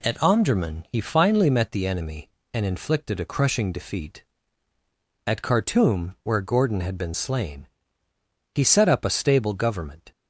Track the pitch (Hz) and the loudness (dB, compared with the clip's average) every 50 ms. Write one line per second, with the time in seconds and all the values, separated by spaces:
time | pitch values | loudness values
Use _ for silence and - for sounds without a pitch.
0 | - 117 113 - 151 170 208 226 214 151 113 95 85 80 80 82 - _ - 113 | -2 -4 -2 2 2 4 4 4 4 2 2 0 0 -2 -6 -8 -10 _ -4 -4
1 | - - - 160 170 202 220 214 196 151 131 120 113 - - 101 92 95 95 90 | -4 0 2 4 4 4 4 4 4 4 4 2 0 0 -2 -2 -2 -2 -2 -2
2 | 82 78 78 78 - _ _ _ _ _ - 117 104 95 92 - - - 156 147 | -4 -6 -8 -10 -14 _ _ _ _ _ -4 -2 -2 -2 -2 -4 -2 -2 -2 -2
3 | _ - 104 - 85 - - - 139 135 - - 107 95 85 87 - - - 92 | _ -6 -4 -4 -4 -6 -2 0 0 0 0 0 -2 -2 -4 -6 -8 -6 -8 -6
4 | 78 90 - - _ _ _ _ _ _ _ _ _ _ _ _ _ _ _ _ | -8 -8 -14 -20 _ _ _ _ _ _ _ _ _ _ _ _ _ _ _ _
5 | _ _ _ _ _ 101 110 - - - 123 113 110 - - 233 233 147 101 90 | _ _ _ _ _ -4 -4 -4 0 0 0 2 2 2 2 4 4 4 2 0
6 | 85 92 - _ _ 107 113 104 95 - 120 123 135 123 107 95 85 92 95 87 | -2 -6 -8 _ _ -2 -2 -2 0 0 0 2 2 2 0 -2 -2 -4 -4 -6
7 | 92 85 - - - - 131 131 104 73 67 69 71 _ _ _ _ _ _ _ | -6 -6 -6 -8 -6 -4 -4 -4 -4 -6 -8 -14 -16 _ _ _ _ _ _ _
8 | _ _ _ _ _ _ _ _ _ _ _ - 135 - - 208 214 180 139 - | _ _ _ _ _ _ _ _ _ _ _ 0 2 4 4 4 6 4 4 2
9 | - 101 - - - 143 139 131 107 104 101 95 113 117 110 90 82 71 73 80 | 2 -2 -2 0 2 2 2 2 2 0 -4 0 -2 -2 -2 -4 -8 -10 -12 -16
10 | _ - _ _ _ | _ -20 _ _ _